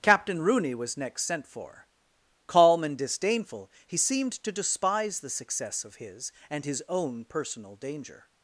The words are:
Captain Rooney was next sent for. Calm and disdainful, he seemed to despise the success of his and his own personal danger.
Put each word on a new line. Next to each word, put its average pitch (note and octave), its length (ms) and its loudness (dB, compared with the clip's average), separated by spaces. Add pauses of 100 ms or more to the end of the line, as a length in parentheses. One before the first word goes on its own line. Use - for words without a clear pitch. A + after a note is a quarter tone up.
Captain G3 400 4
Rooney F3 320 2
was A#2 240 -6
next C3+ 280 -6
sent D#3+ 200 -4
for. - 420 -14 (600)
Calm E3+ 360 8
and D3 140 -2
disdainful, C#3 720 -4 (160)
he F3 120 -6
seemed C4 360 0
to - 180 -6
despise G3+ 680 -2
the C#3 100 -10
success - 560 -6
of G#2 120 -18
his A2 360 -12 (180)
and D3 140 -6
his C#3 240 -4
own C3+ 380 -4
personal A2 500 -8
danger. C3+ 540 -12 (140)